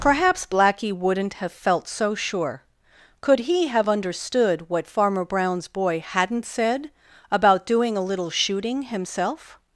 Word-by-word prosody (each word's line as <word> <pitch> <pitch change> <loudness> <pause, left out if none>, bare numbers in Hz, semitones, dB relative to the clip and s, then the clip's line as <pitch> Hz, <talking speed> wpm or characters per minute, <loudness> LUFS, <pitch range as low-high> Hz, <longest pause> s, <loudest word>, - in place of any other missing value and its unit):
Perhaps 360 +6 +4
Blacky 200 +2 +3
wouldn't 190 +1 -1
have 180 -4 -6
felt 175 -2 0
so 215 -1 -1
sure - - -3 0.6
could 270 -3 +4
he 345 +6 +1
have 225 -6 +1
understood 185 -2 0
what 170 -2 -3
Farmer 200 -4 +1
Brown's 180 -1 -2
boy 185 -4 -2
hadn't 185 +8 -1
said 240 +6 -2 0.4
about 200 -2 +5
doing 230 -1 +2
a 195 - -1
little 185 -3 -4
shooting 220 +10 0
himself. 200 - -5
200 Hz, 140 wpm, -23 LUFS, 185-235 Hz, 0.6 s, about